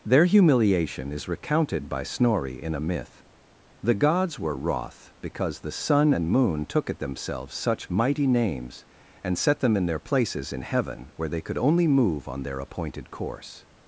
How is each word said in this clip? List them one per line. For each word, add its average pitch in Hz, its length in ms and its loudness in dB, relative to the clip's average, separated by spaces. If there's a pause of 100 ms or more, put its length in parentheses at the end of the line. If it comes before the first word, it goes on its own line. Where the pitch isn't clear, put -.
Their 135 220 6
humiliation 110 840 4
is 73 160 -6
recounted 90 600 -2
by 69 140 -4
Snorri 73 600 0
in 80 120 -4
a 73 60 -2
myth. 78 440 -4 (600)
The 117 100 2
gods 156 460 0
were 78 180 -2
wroth 67 640 -6
because 87 380 -6
the 78 120 -6
Sun 147 400 2
and 85 200 2
Moon 92 360 2
took - 240 -2
at 85 100 -6
themselves 69 540 -6
such - 360 -4
mighty 131 360 0
names, 95 600 0 (400)
and 92 120 0
set - 220 2
them 117 160 2
in 92 120 2
their 80 120 0
places 110 540 -2
in 67 80 -4
heaven 67 560 -4
where 80 100 -2
they 82 140 -2
could - 160 -4
only 165 320 2
move 107 400 2
on 67 140 -6
their 67 180 -6
appointed 71 500 -8
course. - 560 -10 (200)